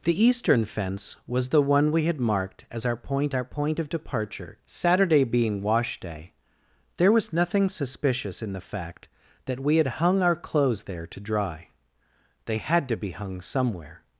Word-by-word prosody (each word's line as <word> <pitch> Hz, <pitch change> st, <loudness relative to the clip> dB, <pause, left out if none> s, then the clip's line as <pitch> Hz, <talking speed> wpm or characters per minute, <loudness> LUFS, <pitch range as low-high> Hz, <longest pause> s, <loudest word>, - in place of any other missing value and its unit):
The 170 Hz, +5 st, +2 dB
eastern 240 Hz, -, +4 dB
fence 100 Hz, -1 st, -5 dB
was 125 Hz, +1 st, -1 dB
the 150 Hz, +2 st, +5 dB
one 145 Hz, +1 st, +3 dB
we 160 Hz, 0 st, +2 dB
had 165 Hz, -3 st, 0 dB
marked 100 Hz, -6 st, -1 dB
as 115 Hz, 0 st, -6 dB
our 120 Hz, -1 st, +1 dB
point 140 Hz, +4 st, -2 dB
our 125 Hz, -, 0 dB
point 150 Hz, +5 st, -2 dB
of 155 Hz, -3 st, -4 dB
departure, 110 Hz, -, -5 dB
Saturday 175 Hz, -5 st, +4 dB
being 115 Hz, -4 st, 0 dB
wash 115 Hz, +3 st, 0 dB
day, 80 Hz, -1 st, -11 dB, 0.7 s
there 185 Hz, +4 st, +6 dB
was 220 Hz, -6 st, +3 dB
nothing 185 Hz, +4 st, +2 dB
suspicious 130 Hz, -, -2 dB
in 105 Hz, -3 st, -5 dB
the 95 Hz, -, -6 dB
fact 90 Hz, -3 st, -9 dB, 0.4 s
that 130 Hz, -1 st, -3 dB
we 150 Hz, +4 st, +2 dB
had 160 Hz, -3 st, +4 dB
hung 175 Hz, +8 st, +2 dB
our 175 Hz, -2 st, +4 dB
clothes 140 Hz, -, 0 dB
there 85 Hz, -4 st, -8 dB
to -, -, -11 dB
dry. 100 Hz, -6 st, -3 dB, 0.8 s
They 110 Hz, -1 st, -2 dB
had 165 Hz, +3 st, +1 dB
to 115 Hz, -, 0 dB
be 100 Hz, -3 st, -5 dB
hung 95 Hz, -1 st, -8 dB
somewhere. 90 Hz, -, -3 dB
125 Hz, 180 wpm, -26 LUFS, 100-155 Hz, 0.8 s, there